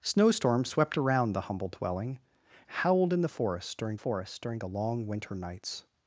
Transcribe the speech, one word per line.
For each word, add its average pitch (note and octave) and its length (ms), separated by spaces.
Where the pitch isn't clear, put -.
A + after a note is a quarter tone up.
Snowstorms F3 640
swept - 300
around C3 360
the F#2+ 80
humble F#2+ 260
dwelling, F#2+ 500
howled F#3 480
in F3 80
the E3 80
forest F#2+ 480
during A2 180
forest G2+ 460
during A#2 160
the G#2 100
long A2 380
winter G#2 300
nights. F2+ 500